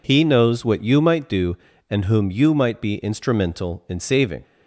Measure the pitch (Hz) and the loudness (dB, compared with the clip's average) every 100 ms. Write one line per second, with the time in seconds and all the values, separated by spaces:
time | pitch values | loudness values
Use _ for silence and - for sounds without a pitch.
0 | - 139 160 127 117 120 117 104 104 143 | 2 2 4 4 4 0 -2 -2 2 2
1 | 160 165 139 98 87 87 _ _ _ 101 | 2 0 -2 -2 -2 -4 _ _ _ -4
2 | 95 110 98 98 151 151 123 113 107 104 | 0 0 0 0 2 2 0 -2 -6 -4
3 | 104 107 - 113 90 87 90 85 - 90 | -6 -6 -2 0 0 -4 -8 -8 -10 -10
4 | - 135 120 67 - _ | -2 0 0 -6 -16 _